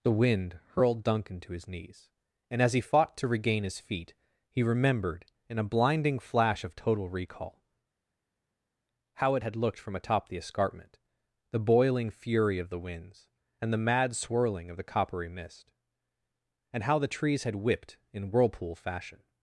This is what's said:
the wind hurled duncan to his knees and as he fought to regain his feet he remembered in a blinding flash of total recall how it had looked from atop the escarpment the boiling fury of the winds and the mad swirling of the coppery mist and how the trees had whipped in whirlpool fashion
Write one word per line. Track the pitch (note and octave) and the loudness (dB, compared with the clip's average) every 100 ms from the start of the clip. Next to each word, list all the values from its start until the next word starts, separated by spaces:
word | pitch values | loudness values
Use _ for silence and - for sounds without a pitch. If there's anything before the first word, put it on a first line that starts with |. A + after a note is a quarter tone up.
the | B2 | 2
wind | G#2+ B2 G#2 F2+ - _ | 4 4 2 -2 -10 _
hurled | - B2+ A#2 | 4 4 4
duncan | A2+ G#2+ - F#2 | 0 0 -2 -12
to | - | -8
his | F2 - | -10 -8
knees | F2 - - _ _ _ _ _ | -10 -12 -18 _ _ _ _ _
and | A#2+ | 2
as | B2 | 4
he | B2+ | 2
fought | - D3+ D#3+ - | 4 4 2 -2
to | B2+ | -2
regain | A#2 A2+ A2 | 0 2 0
his | G2 - | -2 -8
feet | - F#2 E2 _ _ _ _ | -8 -8 -8 _ _ _ _
he | C3 | -2
remembered | A#2 A#2 C3+ B2 F#2 - - _ _ | 2 2 2 2 -2 -6 -16 _ _
in | A2+ | -4
a | |
blinding | G#2 A#2 B2 D#3+ D3 C3 | 0 2 2 2 0 -2
flash | - A#2+ A2+ G#2 | 0 2 2 2
of | F2+ | -6
total | - - G#2+ F#2 | -4 0 0 -2
recall | F#2 F2+ - E2 _ _ _ _ _ _ _ _ _ _ _ _ _ _ _ _ | -6 -6 -8 -12 _ _ _ _ _ _ _ _ _ _ _ _ _ _ _ _
how | - C3+ | -2 0
it | C3+ | 0
had | A2+ | -2
looked | A2 A#2+ - | -2 -2 -4
from | - | -10
atop | F#2 - G#2+ - | -10 0 -2 -2
the | F2+ | -10
escarpment | - - G2 E2+ - _ _ _ _ _ _ | -8 0 0 0 -20 _ _ _ _ _ _
the | A#2 | -2
boiling | G#2+ A#2 C3 B2+ A2+ | 4 6 6 2 -2
fury | - A#2 A2+ G#2+ F#2 | -6 0 2 2 0
of | F2 | -4
the | F2 | -8
winds | F2+ E2+ F2+ - _ _ _ _ | -8 -10 -14 -20 _ _ _ _
and | A2+ | -2
the | A2+ | 0
mad | A2+ B2 C3 | 2 2 0
swirling | A2+ - A#2+ A#2+ F#2+ E2+ | -2 -4 0 0 -2 -8
of | F2 | -12
the | |
coppery | - A2 F#2+ F2+ E2+ | -4 -2 0 -4 -8
mist | F2+ F2 - _ _ _ _ _ _ _ _ _ _ _ | -10 -14 -18 _ _ _ _ _ _ _ _ _ _ _
and | A#2+ | -6
how | G#2+ D#3 | 0 0
the | C#3 | 0
trees | - D3+ C#3+ | -2 -2 0
had | A#2+ | -2
whipped | G#2 A2 G#2 - - _ | -2 0 -2 -4 -20 _
in | G#2+ G2 | -10 -2
whirlpool | A2+ A#2+ - F2 | 2 2 0 -10
fashion | E2 - F2+ - F#2 _ _ | -8 -8 -8 -12 -20 _ _